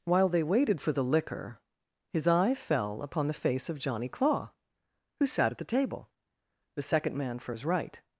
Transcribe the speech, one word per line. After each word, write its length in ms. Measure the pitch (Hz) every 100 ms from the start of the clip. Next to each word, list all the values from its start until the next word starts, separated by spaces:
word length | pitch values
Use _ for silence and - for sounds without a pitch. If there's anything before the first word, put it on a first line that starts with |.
While 260 | - 180 190
they 140 | 170
waited 380 | 151 208 277 165
for 100 | -
the 120 | 143
liquor 580 | 127 156 156 - 95 117 _ _ _ _ _
his 160 | 165 165
eye 260 | 170 202
fell 480 | 262 - 135 104 104
upon 260 | 143 165 143
the 60 |
face 360 | 151 147 131 -
of 100 | 151
Johnny 300 | 139 113 123
Claw, 420 | - 277 277 110 _ _ _ _ _ _ _
who 60 |
sat 280 | 269 - 117
at 80 | 117
the 60 |
table, 440 | - 254 262 113 104 _ _ _ _ _ _
the 80 | -
second 340 | 143 156 151 139
man 220 | 131 120
for 140 | -
his 160 | 107 143
right. 340 | 175 - - _